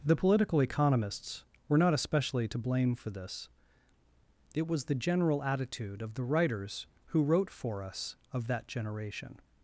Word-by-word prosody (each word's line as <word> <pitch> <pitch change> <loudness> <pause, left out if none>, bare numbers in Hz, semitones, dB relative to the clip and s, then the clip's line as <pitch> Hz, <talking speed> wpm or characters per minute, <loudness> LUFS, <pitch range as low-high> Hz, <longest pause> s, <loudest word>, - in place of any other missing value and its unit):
The 160 +3 +6
political 190 -3 +4
economists 130 -6 +1 0.2
were 150 - +5
not 175 0 +6
especially 135 -6 +1
to 115 - -5
blame 125 +1 +1
for 110 - -8
this; 95 -9 -9 1.0
it 160 +1 0
was 160 -6 -2
the 145 - 0
general 155 +1 +2
attitude 125 -6 -3
of 110 -1 -7
the 130 - -4
writers 120 -8 0 0.2
who 160 - +3
wrote 170 +6 +3
for 105 -5 -6
us 95 -1 -6 0.2
of 120 -3 -4
that 120 -2 -2
generation. 110 -4 -7
130 Hz, 155 wpm, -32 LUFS, 110-155 Hz, 1.0 s, The